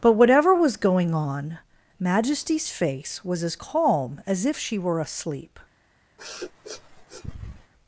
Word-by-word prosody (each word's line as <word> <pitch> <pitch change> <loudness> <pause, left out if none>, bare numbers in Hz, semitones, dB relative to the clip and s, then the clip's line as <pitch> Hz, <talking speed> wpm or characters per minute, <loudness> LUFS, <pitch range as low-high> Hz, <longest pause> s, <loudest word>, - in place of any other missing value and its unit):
But 230 -1 +7
whatever 260 - +7
was 310 -10 +2
going 185 -4 +1
on, 150 +1 -5 0.4
Majesty's 265 - -1
face 145 -1 -5
was 180 -2 -4
as 170 -1 -3
calm 165 - -1
as 195 +2 -2
if 300 +2 0
she 220 - -4
were 175 -3 -2
asleep. 150 0 -8
185 Hz, 115 wpm, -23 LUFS, 160-255 Hz, 0.4 s, But